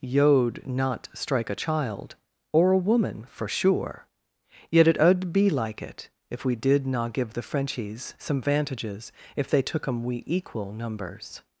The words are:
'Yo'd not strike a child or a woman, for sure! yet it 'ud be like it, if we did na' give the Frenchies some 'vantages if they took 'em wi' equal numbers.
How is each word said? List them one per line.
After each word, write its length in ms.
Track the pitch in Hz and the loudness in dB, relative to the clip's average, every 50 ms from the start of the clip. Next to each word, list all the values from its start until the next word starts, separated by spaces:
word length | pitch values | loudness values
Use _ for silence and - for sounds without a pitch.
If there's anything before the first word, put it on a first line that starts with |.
'Yo'd 640 | - 123 127 139 143 151 143 131 123 120 110 - - | -6 0 0 4 4 6 6 6 4 2 -2 -6 -8
not 440 | - 123 131 131 135 123 - - - - | -6 -2 -2 0 -2 -2 -6 -8 -16 -12
strike 360 | - - - 139 120 113 - | -12 -6 -2 -2 -2 -2 -4
a 60 | 101 | -6
child 600 | - - - 156 156 139 117 104 - - - - _ _ _ _ _ _ _ | -4 -4 -2 -2 -2 -2 -4 -4 -8 -10 -14 -16 _ _ _ _ _ _ _
or 200 | - 156 175 185 | 2 4 4 4
a 60 | 190 | 4
woman, 460 | 190 175 196 233 247 185 110 113 113 120 | 2 2 2 2 2 2 0 -2 -8 -12
for 220 | - - - 110 | -14 -8 -8 -6
sure! 600 | 101 - - - 185 185 - - - - - - _ _ _ _ _ _ _ _ _ _ - - _ | -4 -4 2 2 2 2 2 -2 -4 -8 -10 -16 _ _ _ _ _ _ _ _ _ _ -20 -10 _
yet 160 | - 165 160 | 6 6 6
it 120 | 160 165 - | 6 6 6
'ud 320 | 156 175 190 180 190 175 | 6 6 6 4 0 0
be 180 | 165 196 202 202 | 2 4 4 4
like 320 | 160 131 113 110 107 - | 2 0 -2 -4 -6 -8
it, 280 | 95 92 - - - - _ _ _ _ | -10 -10 -10 -16 -18 -18 _ _ _ _
if 120 | 120 - - | -10 -2 0
we 120 | 131 123 | -2 -2
did 320 | 110 - 135 139 143 135 | 2 2 2 2 4 2
na' 200 | 131 131 123 117 117 | 0 -2 -2 -2 -2
give 240 | 110 135 123 110 - | -2 -4 -4 -2 -4
the 80 | 120 | -8
Frenchies 760 | - - - 143 139 135 - - 107 101 107 120 - - - | -6 -2 -2 -2 -2 -2 -4 -6 -6 -6 -8 -10 -12 -14 -14
some 240 | _ - - 147 135 | _ -4 -2 -2 -2
'vantages 680 | 117 143 143 147 147 - 131 117 - 107 101 107 - - _ - - - - | 0 0 0 0 0 -2 -4 -6 -6 -6 -8 -8 -12 -16 _ -20 -20 -8 -6
if 140 | - 139 - | -6 -2 2
they 120 | - 139 | 2 2
took 260 | 131 - - 151 - | 2 0 -4 -4 -2
'em 160 | - 123 120 117 | -2 -4 -2 -2
wi' 200 | 123 123 120 - | -4 -4 -6 -4
equal 480 | - 170 185 - - - 117 101 98 104 | -2 -2 -2 -2 -4 -8 -8 -6 -6 -8
numbers. 680 | 110 117 117 110 101 98 85 - - - - - - _ _ _ _ | -6 -6 -6 -6 -6 -6 -8 -10 -12 -16 -16 -16 -18 _ _ _ _